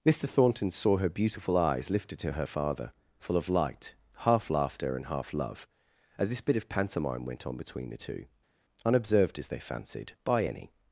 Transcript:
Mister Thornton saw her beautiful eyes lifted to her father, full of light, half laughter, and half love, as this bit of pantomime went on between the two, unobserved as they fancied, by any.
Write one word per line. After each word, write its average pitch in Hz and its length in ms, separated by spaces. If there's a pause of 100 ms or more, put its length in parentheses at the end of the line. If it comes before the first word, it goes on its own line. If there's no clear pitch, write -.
Mister 156 220
Thornton 123 460
saw 98 260
her 92 120
beautiful 98 480
eyes 76 340
lifted - 280
to 80 120
her 71 160
father, 73 480 (260)
full - 160
of 87 140
light, 82 460 (240)
half 117 300
laughter, 69 460
and 64 120
half 71 260
love, 64 340 (520)
as 101 100
this 117 100
bit 135 160
of 110 120
pantomime 71 580
went 62 220
on 65 80
between - 340
the 57 60
two, - 300 (580)
unobserved 107 540
as 71 100
they - 120
fancied, - 520 (120)
by 117 200
any. 50 300 (200)